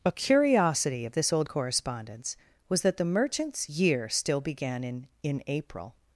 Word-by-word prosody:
A 180 - +3
curiosity 175 - +4
of 115 - -9
this 160 +4 +2
old 155 -3 +1
correspondence 125 -4 -3 0.3
was 185 -2 +2
that 190 -2 +3
the 180 - -1
merchant's 270 - -1
year 150 -8 +1
still 140 +4 +1
began 130 -4 -5
in 125 +1 -8 0.2
in 140 -3 -3
April. 145 +3 -7
150 Hz, 155 wpm, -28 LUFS, 125-180 Hz, 0.3 s, curiosity